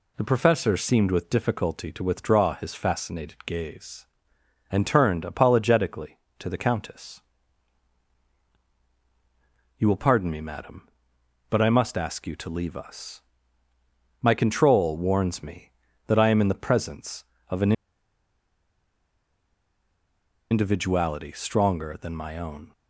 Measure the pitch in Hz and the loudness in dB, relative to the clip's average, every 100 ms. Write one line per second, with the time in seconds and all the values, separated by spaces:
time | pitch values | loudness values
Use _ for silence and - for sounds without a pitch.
0 | _ - - 131 165 160 117 90 - 120 | _ -8 -2 2 4 4 0 0 2 4
1 | 95 90 - 117 - - 85 80 85 - | 4 2 2 0 0 -2 -4 -4 -10 -6
2 | 92 87 - 110 90 76 82 - 98 85 | -4 -4 4 4 4 0 -10 -4 -4 -4
3 | - 90 76 - - 85 80 - - - | -6 -10 -10 -14 -8 -6 -6 -12 -18 -20
4 | _ _ _ _ _ _ _ 98 98 147 | _ _ _ _ _ _ _ -2 2 4
5 | 123 85 87 - 127 123 107 113 - - | 4 0 -6 2 4 4 4 2 2 -6
6 | 151 _ _ _ 90 90 120 113 - - | -12 _ _ _ -10 -4 -2 -2 -6 -18
7 | - - _ _ _ _ _ _ _ _ | -20 -20 _ _ _ _ _ _ _ _
8 | _ _ _ _ _ _ _ _ _ _ | _ _ _ _ _ _ _ _ _ _
9 | _ _ _ _ _ _ _ _ 107 95 | _ _ _ _ _ _ _ _ 2 2
10 | 139 120 90 78 78 73 - - _ _ | 2 2 0 -6 -8 -12 -14 -20 _ _
11 | _ _ _ _ _ 107 110 120 117 - | _ _ _ _ _ 2 4 4 2 -4
12 | 80 - - 78 87 82 87 85 - - | -6 -8 -10 -10 -8 -6 -6 -8 -14 -18
13 | - - _ _ _ _ _ _ _ _ | -18 -20 _ _ _ _ _ _ _ _
14 | _ _ 120 117 117 - 151 113 85 78 | _ _ 0 2 0 4 4 4 2 -2
15 | 90 95 92 - 76 - _ _ _ _ | 0 0 0 -4 -12 -16 _ _ _ _
16 | - 110 110 107 101 92 - 120 - 73 | 0 4 4 4 2 0 0 0 0 -14
17 | - - _ _ _ 92 101 110 _ _ | -14 -16 _ _ _ 0 2 0 _ _
18 | _ _ _ _ _ _ _ _ _ _ | _ _ _ _ _ _ _ _ _ _
19 | _ _ _ _ _ _ _ _ _ _ | _ _ _ _ _ _ _ _ _ _
20 | _ _ _ _ _ 113 98 101 92 90 | _ _ _ _ _ 0 2 0 2 0
21 | 82 76 76 - - 110 101 87 78 76 | 0 -4 -10 -12 -2 2 2 0 -6 -10
22 | 85 80 78 80 82 82 80 _ | -8 -8 -8 -8 -10 -10 -18 _